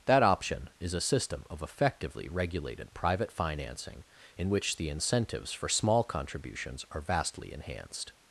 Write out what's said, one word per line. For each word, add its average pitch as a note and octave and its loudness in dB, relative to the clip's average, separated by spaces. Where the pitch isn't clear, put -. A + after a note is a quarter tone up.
That C3 8
option F#2 4
is E2+ -4
a E2+ 0
system - 0
of D2+ -8
effectively - -2
regulated E2 -4
private F#2 0
financing - -4
in F2+ 0
which G2 2
the D#2+ -2
incentives D#2+ 0
for - -6
small A2+ 6
contributions - -6
are D#2+ -4
vastly - -2
enhanced. - -10